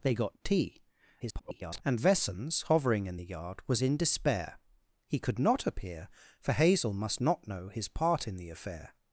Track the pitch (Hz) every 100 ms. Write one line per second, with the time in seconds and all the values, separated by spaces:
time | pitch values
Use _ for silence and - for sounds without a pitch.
0 | 135 113 107 - - 202 110 - _ _
1 | _ _ 117 - - - 85 - 143 120
2 | 151 196 - 90 135 - - 160 135 104
3 | 95 90 87 85 87 95 - 117 131 147
4 | 170 - 147 104 78 - _ _ _ _
5 | _ 135 - 107 160 262 - - 92 82
6 | - - - _ - 104 165 190 110 98
7 | 107 - 135 170 - 95 92 117 104 -
8 | 165 170 - 92 87 82 101 82 71 _
9 | _